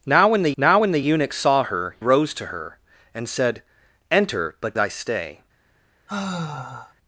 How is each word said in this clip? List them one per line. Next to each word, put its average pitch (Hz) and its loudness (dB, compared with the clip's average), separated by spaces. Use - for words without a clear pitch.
Now 165 6
when 220 2
the 160 2
now 170 6
when 214 2
the 151 0
eunuch 147 0
saw 139 2
her, 90 -6
rose 135 2
to - -10
her, 82 -12
and 120 -8
said, 120 -2
"Enter, 110 0
but 110 -6
thy 104 -2
stay!" 85 -6